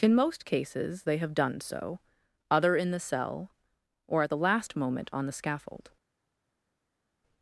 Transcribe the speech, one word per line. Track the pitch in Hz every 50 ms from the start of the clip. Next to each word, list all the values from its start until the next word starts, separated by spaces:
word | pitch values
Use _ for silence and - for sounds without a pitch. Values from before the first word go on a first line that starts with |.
In | 220 220 226
most | 240 269 330 - - -
cases | - - 135 139 - - 139 - 147 175 185
they | - 160 151
have | 160 170 156 151
done | 156 139 127 - -
so, | - - - - - 90 175 - _ _ _ _ _ _ _ _ _ _
other | 147 156 160 175 180
in | 151 180 180
the | 180 175
cell, | - - - 127 123 - 131 151 185 - _ _ _ _ _ _ _ _ _ _ _
or | - - 160 151
at | 147
the | 151
last | 147 165 185 208 233 - - -
moment | 147 135 127 127 127 - -
on | - 135 139
the | 139 143
scaffold. | - - 156 147 147 - - - - _ - _ _ _ _ _ _ _ _ _ _ _ _ _ _ _ _ _ _ _ _ _ _ _ _ _ _ _ _ _ _